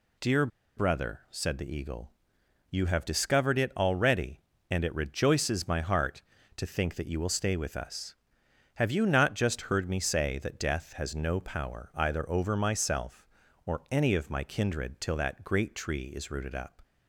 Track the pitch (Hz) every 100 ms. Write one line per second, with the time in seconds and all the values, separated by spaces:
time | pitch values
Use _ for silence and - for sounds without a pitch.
0 | _ _ 123 139 139 _ _ - 98 76
1 | 62 55 _ - 87 67 69 73 69 60
2 | 58 _ _ _ _ _ _ 92 90 85
3 | - 78 - 139 135 131 131 - 95 92
4 | 123 107 64 65 _ _ _ 90 82 78
5 | 73 - 139 151 - 104 - 85 82 92
6 | 69 - _ _ _ - 95 - 87 -
7 | - 80 87 - 98 90 73 64 - -
8 | - - _ _ _ _ _ - 113 165
9 | 220 135 143 104 120 - - 98 92 92
10 | - 82 71 67 - - 71 73 - -
11 | 73 78 80 90 - - 67 58 - 78
12 | 78 78 - 90 92 104 104 107 - 71
13 | 64 - _ _ _ _ - 82 - 139
14 | 143 92 73 69 71 - 104 78 64 67
15 | - 76 69 - - 95 110 - - 73
16 | 64 71 - 71 67 65 64 - - _